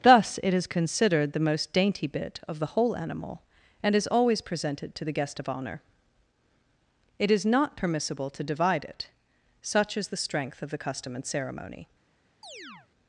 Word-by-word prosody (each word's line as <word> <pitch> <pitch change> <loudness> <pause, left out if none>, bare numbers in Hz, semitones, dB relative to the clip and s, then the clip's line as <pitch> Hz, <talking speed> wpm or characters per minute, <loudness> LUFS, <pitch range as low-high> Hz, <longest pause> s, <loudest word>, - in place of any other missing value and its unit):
Thus 245 -5 +9
it 190 0 +2
is 180 -2 +1
considered 165 -3 +2
the 155 - -1
most 155 -1 +1
dainty 185 -4 +2
bit - - -7
of 165 -3 -7
the 155 - -1
whole 225 +7 +2
animal - - -8 0.4
and 205 0 +4
is 210 - +3
always 235 -1 +4
presented 150 -4 -5
to - - -7
the 155 - -3
guest 145 -1 -3
of 135 - -6
honor. 130 0 -7 1.4
It 205 +1 +2
is 215 -1 +4
not 260 +7 +3
permissible 150 -5 -2
to 140 +2 -8
divide 160 +2 +1
it, - - -10 0.5
such 210 0 +1
is 200 - -2
the 200 - -7
strength 150 -7 -3
of 150 - -7
the 150 - -5
custom 135 -3 -7
and 135 - -9
ceremony. 140 -3 -6
165 Hz, 170 wpm, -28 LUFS, 145-205 Hz, 1.4 s, Thus